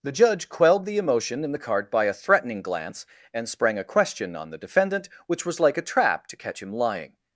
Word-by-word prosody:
The 140 - -5
judge 210 - +3
quelled 175 +4 +5
the 210 0 -5
emotion 130 - 0
in 150 - -4
the 145 - -5
cart 100 +1 -3
by 110 -2 +3
a 100 - +1
threatening 120 - +2
glance, - - -7 0.3
and 115 0 -5
sprang 110 -2 0
a 95 - -5
question 85 - 0
on 80 -1 -10
the - - -12
defendant 195 +1 0 0.2
which 170 - -3
was 175 -1 -4
like 150 -2 +4
a 170 - -2
trap - - +2
to - - -12
catch - - -10
him 100 0 -11
lying. 115 -2 -3
140 Hz, 230 wpm, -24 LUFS, 110-180 Hz, 0.3 s, quelled